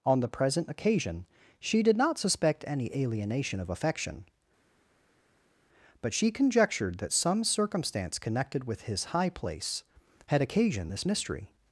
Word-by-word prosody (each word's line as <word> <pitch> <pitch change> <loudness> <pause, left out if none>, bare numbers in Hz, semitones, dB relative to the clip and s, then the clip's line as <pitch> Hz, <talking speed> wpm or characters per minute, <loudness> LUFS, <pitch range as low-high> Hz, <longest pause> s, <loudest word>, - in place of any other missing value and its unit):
On 130 -1 +5
the 120 - 0
present 135 +7 0
occasion 150 - -1 0.3
she 220 0 +2
did 225 0 +7
not 290 +7 +3
suspect 160 -6 +2
any 135 -6 -4
alienation 115 -3 -2
of 90 - -7
affection; 155 - -3 1.7
but - - -4
she 220 +1 +4
conjectured 215 - +3
that - - -6
some 190 +7 +3
circumstance 165 - 0
connected 130 +3 -3
with 115 -4 -6
his 100 -5 -3
high 175 +1 0
place, - - -5 0.4
had 145 -1 +3
occasioned 135 - +1
this 100 - -5
mystery. 205 +3 -3
145 Hz, 140 wpm, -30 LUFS, -, 1.7 s, did